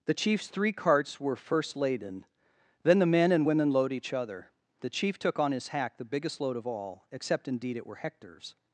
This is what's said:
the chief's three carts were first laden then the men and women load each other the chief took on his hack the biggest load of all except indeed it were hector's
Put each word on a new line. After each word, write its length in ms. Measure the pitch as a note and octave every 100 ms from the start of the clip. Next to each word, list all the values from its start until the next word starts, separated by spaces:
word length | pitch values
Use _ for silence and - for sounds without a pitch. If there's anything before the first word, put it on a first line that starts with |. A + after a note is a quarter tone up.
the 80 | -
chief's 340 | D3+ G#3+ G#3+ -
three 240 | - G#3+
carts 480 | G3+ F3 C#3+ C#3+ -
were 160 | C#3
first 400 | B2 - D#3+ D3
laden 500 | C#3 C#3 B2 G2+ F#2+ - _ _ _ _ _
then 160 | D3+ F#3+
the 60 |
men 260 | F3 E3+ E3+
and 140 | F3
women 280 | D3+ D#3 D3
load 200 | C3+ C3
each 220 | B2+ -
other 380 | C3+ A#2 F#2+ - _ _ _
the 100 | B2+
chief 300 | - G3 F#3+
took 180 | F#3 -
on 140 | C#3+
his 180 | C3 -
hack 280 | D3+ B2 _
the 80 |
biggest 340 | A#2 C#3+ D#3 -
load 160 | C3+
of 100 | A#2+
all 400 | A#2 A2 G2 F#2 _
except 360 | C3 - D#3+ -
indeed 280 | B2 B2
it 100 | A#2+
were 100 | -
hector's 600 | G#2 D#3+ _ G2 E2 - _ _